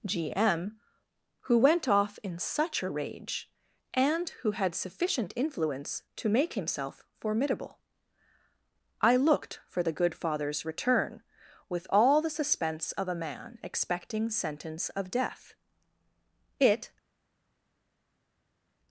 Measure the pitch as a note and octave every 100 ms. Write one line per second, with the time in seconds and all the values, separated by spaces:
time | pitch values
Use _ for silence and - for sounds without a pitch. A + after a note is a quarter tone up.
0 | F#3 F3 D#3 - A3 E3 F#3+ A3 _ _
1 | _ _ _ _ - A#3+ C4+ D#4+ C4 G3+
2 | G#3 - F#3+ E3+ - - E4 - F#3+ D3
3 | C3 - - - - _ _ _ _ -
4 | C4+ E4 F4 - A3 G3+ F#3 - F#3 -
5 | F4+ - G3 - D4 G#3+ D#3 C3+ - -
6 | _ - G#3 A3 E4 A3+ D#3+ - C#3 -
7 | _ _ G#3+ G#3+ C#4 - - - _ _
8 | _ _ _ _ _ _ _ _ _ _
9 | A3 B3+ C#4+ - - - _ - E3+ D3+
10 | F3 - E3 D3+ D3 D3 E3 D#3+ - A#3
11 | D3 - _ _ - - _ F3 - G3+
12 | B3 D4+ D#4 - C#4+ - D#3+ D#3+ - -
13 | F#3 F3 D#3+ B2+ - - - - - F3+
14 | - G#3+ A3+ - E3 D3 D#3+ D#3+ - -
15 | F#3 A#3+ A#3+ - - - _ _ _ _
16 | _ _ _ _ _ _ B3 A#3 - _
17 | _ _ _ _ _ _ _ _ _ _
18 | _ _ _ _ _ _ _ _ _